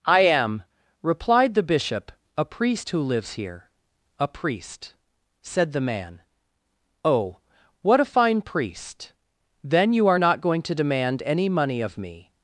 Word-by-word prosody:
"I 185 - +7
am," 120 - +3 0.4
replied 235 - +3
the 215 -1 +3
Bishop, 140 - -2 0.3
"a 155 - 0
priest 235 -2 -3
who 170 -4 -1
lives 120 -7 -3
here." 90 -5 -11 0.5
"A - - +1
priest!" - - -8 0.5
said 170 -5 -1
the 145 - -2
man. 95 -9 -6 0.8
"Oh, - - +1 0.4
what 230 +8 +5
a 290 - +4
fine 235 -4 +3
priest! - - -7 0.5
Then 175 +10 +3
you 220 -3 +4
are 180 -1 +5
not 175 -1 +3
going 165 -2 0
to 170 - -4
demand 130 -4 -1
any 180 +6 0
money 140 -9 -1
of 105 -4 -6
me? 90 -1 -13
155 Hz, 150 wpm, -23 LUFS, 120-190 Hz, 0.8 s, I